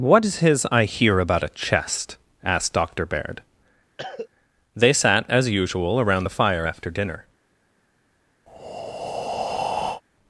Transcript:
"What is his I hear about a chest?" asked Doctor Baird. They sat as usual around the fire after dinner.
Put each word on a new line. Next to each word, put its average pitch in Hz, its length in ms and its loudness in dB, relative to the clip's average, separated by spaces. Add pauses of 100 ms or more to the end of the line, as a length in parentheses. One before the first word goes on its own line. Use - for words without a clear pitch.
"What 190 240 6
is 196 120 -2
his 156 340 2
I 120 140 6
hear 104 340 4
about 87 240 2
a 76 60 -4
chest?" - 680 -4 (240)
asked 90 300 -2
Doctor 85 340 -2
Baird. - 380 -8 (1300)
They 120 200 6
sat 110 340 2
as 127 220 2
usual 95 500 0
around 95 240 2
the 90 160 -6
fire 92 300 0
after 82 260 -6
dinner. 87 360 -8 (3000)